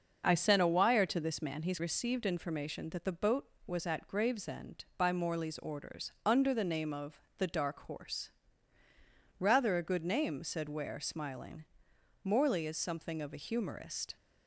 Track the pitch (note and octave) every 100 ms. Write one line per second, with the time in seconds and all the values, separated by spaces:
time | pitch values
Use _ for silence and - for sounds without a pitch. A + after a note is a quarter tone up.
0 | _ _ - F3 - G3 F3 E3+ G#3 B3
1 | F#3 F3 D#3 - D3 C#3+ E3 F#3 E3+ -
2 | A#3+ B3 G3+ F3+ F#3 D#3 D3 - D#3+ E3+
3 | - E3+ G#3 - - _ - F3 F3 D#3+
4 | - G3 A3+ A3+ - - - E3 - -
5 | F3+ F3+ E3+ E3 D#3+ - D#3 D3 - -
6 | - _ G#3 B3+ C4+ A#3 F#3 D#3+ D#3 C#3+
7 | C#3+ - _ - F3+ E3 C#3+ - - D3+
8 | - - - _ _ _ _ _ _ -
9 | - - _ _ F#3+ C4 A#3 F3 D#3+ F#3
10 | E3 A#3 D4 C#3+ D#3+ E3 D3+ D3+ C#3 B2+
11 | - D#3+ D3 B2+ - - - - _ _
12 | _ _ F#3+ A3 D4 F3+ D#3 D#3+ - E3
13 | - D#3+ D3 D#3+ - A#3 F#3 A2+ D#3+ -
14 | - - _ _